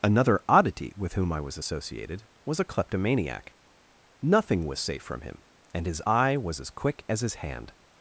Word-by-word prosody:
Another 105 Hz, +5 st, +5 dB
oddity -, -, +6 dB
with 95 Hz, -3 st, -5 dB
whom 90 Hz, -3 st, 0 dB
I 80 Hz, -, -2 dB
was 70 Hz, -2 st, -8 dB
associated 90 Hz, +7 st, -7 dB, 0.2 s
was 155 Hz, +5 st, -2 dB
a -, -, +4 dB
kleptomaniac. 115 Hz, -, -1 dB, 0.7 s
Nothing 160 Hz, -, +4 dB
was 70 Hz, -2 st, -4 dB
safe -, -, -3 dB
from -, -, -9 dB
him, -, -, -14 dB, 0.3 s
and 85 Hz, 0 st, -4 dB
his 85 Hz, -2 st, -3 dB
eye 130 Hz, +5 st, +5 dB
was 85 Hz, -, -4 dB
as 65 Hz, -, -9 dB
quick 140 Hz, +1 st, -3 dB
as 110 Hz, 0 st, 0 dB
his 115 Hz, -5 st, -2 dB
hand. 70 Hz, -7 st, -10 dB
100 Hz, 180 wpm, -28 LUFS, 85-130 Hz, 0.7 s, oddity